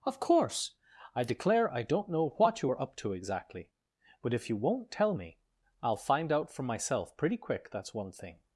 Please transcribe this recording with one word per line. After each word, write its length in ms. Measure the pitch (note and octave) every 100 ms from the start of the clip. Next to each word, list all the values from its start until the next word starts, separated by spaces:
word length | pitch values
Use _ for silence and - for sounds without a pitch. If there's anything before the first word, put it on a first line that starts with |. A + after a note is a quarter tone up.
"Of 160 | - -
course! 560 | - E4+ E3 - - _ _ - -
I 100 | -
declare 480 | B2 A#2+ F#3 A3+ A3+
I 120 | A#2+
don't 260 | A2+ E3+ G3+
know 200 | D#3+ D#3 -
what 260 | A3+ A3
you 80 | C3+
are 120 | B2+
up 140 | C3 -
to 140 | G#2+
exactly; 600 | F#2 F#2+ F#2+ - F2+ - _ _ _ _ _
but 100 | A#2+
if 160 | A#2+ -
you 80 | G#2+
won't 340 | C3+ B3+ A3+
tell 240 | - G#3+
me, 280 | D#3+ E2+ - _ _ _ _
I'll 160 | A#2+ G#2+
find 340 | - C#3 D#3+
out 200 | D3+ -
for 100 | -
myself 560 | B2+ A2 - B2 E2+ -
pretty 200 | D#3 A#3
quick 340 | - A2+ -
that's 240 | G2+ -
one 160 | A2 G2
thing." 280 | - F#2 E2+ _